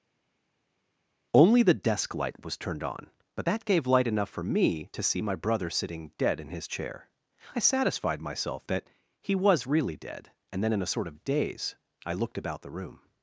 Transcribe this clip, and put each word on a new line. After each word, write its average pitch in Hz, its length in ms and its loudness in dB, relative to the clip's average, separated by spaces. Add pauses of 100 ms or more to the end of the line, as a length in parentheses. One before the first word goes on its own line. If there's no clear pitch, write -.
(1300)
"Only 208 300 10
the 185 120 6
desk 104 400 -2
light 69 300 -4
was 82 120 -8
turned 78 260 -6
on, 65 260 -8 (280)
but - 100 -4
that 214 220 -2
gave 170 200 2
light 127 220 4
enough 107 220 0
for 87 140 -6
me 110 480 0
to 101 100 -8
see 95 200 -2
my 104 120 -2
brother 92 360 -2
sitting 82 480 -6
dead 90 220 0
in 76 100 -12
his 85 180 -8
chair. - 420 -8 (460)
I 240 40 -2
satisfied 165 640 -2
myself 69 440 -6
that 92 220 -4 (340)
he 196 140 -2
was 185 300 2
really 127 300 0
dead, 50 360 -12 (200)
and 95 100 -2
then, 110 120 2
in 101 80 0
a 90 100 -4
sort 98 160 -2
of 76 160 -14
daze, 131 520 -2 (300)
I 85 60 -4
looked 110 260 -2
about 78 240 -6
the 73 100 -12
room. 95 320 -10 (180)